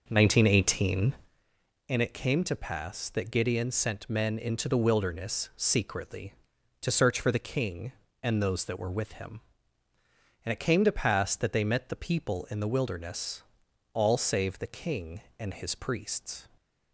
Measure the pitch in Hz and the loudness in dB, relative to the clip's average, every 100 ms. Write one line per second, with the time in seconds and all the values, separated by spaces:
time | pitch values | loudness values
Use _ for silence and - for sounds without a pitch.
0 | _ 107 104 120 107 101 92 - 95 95 | _ 6 6 8 6 6 4 0 0 2
1 | 110 - - _ _ _ _ _ - 123 | 0 -2 -16 _ _ _ _ _ -4 -2
2 | 120 - 127 147 180 135 - 78 80 - | 0 -2 0 0 0 -4 -4 -6 -6 -10
3 | - - 113 117 117 117 120 - 117 107 | -6 -4 0 0 2 0 -2 -2 -2 -4
4 | - 110 110 110 117 113 135 123 113 110 | -4 0 0 -2 -4 -4 0 2 4 4
5 | 95 82 95 - - - - 123 98 - | 0 -4 -6 -6 -8 -6 0 0 0 -8
6 | - 104 101 - _ _ _ _ - - | -10 -12 -12 -16 _ _ _ _ -2 4
7 | 127 - 131 117 - 147 110 87 107 - | 4 4 0 0 -2 -4 -4 -4 -10 -12
8 | _ _ 120 107 101 90 - 92 92 95 | _ _ 0 2 2 0 -4 -6 -4 -4
9 | 107 - 104 110 _ _ _ _ _ _ | -6 -10 -14 -14 _ _ _ _ _ _
10 | _ _ _ _ - 117 - 170 208 - | _ _ _ _ -6 -2 2 4 4 4
11 | 120 98 98 - 113 110 107 123 - - | 2 2 2 -2 0 0 2 0 -2 -10
12 | - 170 - 92 - 104 107 131 127 90 | -4 -4 -2 -4 -4 -4 -2 0 -2 -4
13 | 82 - - - _ _ _ _ _ 113 | -8 -8 -10 -12 _ _ _ _ _ 2
14 | 107 120 - 104 95 - 120 - 170 123 | 2 2 2 0 0 -4 -12 -8 -6 -6
15 | 80 85 - - 104 - - - - 123 | -6 -12 -14 -10 -8 -6 -8 -6 -4 -4
16 | - - - - - _ _ _ _ | -6 -10 -10 -16 -18 _ _ _ _